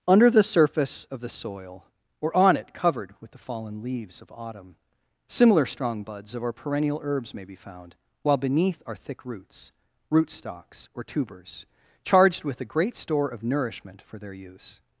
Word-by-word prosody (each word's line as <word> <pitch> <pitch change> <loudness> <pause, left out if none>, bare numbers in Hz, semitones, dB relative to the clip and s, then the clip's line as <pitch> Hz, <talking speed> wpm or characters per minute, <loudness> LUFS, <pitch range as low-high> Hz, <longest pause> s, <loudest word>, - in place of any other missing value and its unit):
Under 215 +7 +8
the 220 -2 +8
surface 155 -8 +2
of 135 - -8
the 120 0 -9
soil, 95 -4 -9 0.4
or 155 +1 -3
on 185 0 +7
it - - -12
covered 125 - -1
with 115 - -18
the - - -21
fallen 110 -3 -9
leaves 120 -7 -7
of - - -22
autumn, 105 -6 -13 0.5
similar 210 - +5
strong 120 -5 -4
buds 105 +1 -12
of 120 - -7
our 120 0 -3
perennial 145 +4 -2
herbs 140 -5 -4
may 95 - -11
be 95 0 -16
found; 90 -2 -18 0.3
while 145 -1 +4
beneath 155 +7 0
are - - -7
thick 140 -4 -12
roots, 115 -7 -13 0.4
rootstocks, 160 +1 -2
or - - -8
tubers, - - -7 0.4
charged 190 -2 +6
with 140 -5 -5
a 130 -5 -9
great 175 +10 0
store 145 -2 -1
of 115 -3 -12
nourishment 115 -7 -4
for 110 - -16
their 100 -2 -13
use. 95 -1 -15
125 Hz, 175 wpm, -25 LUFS, 105-155 Hz, 0.5 s, Under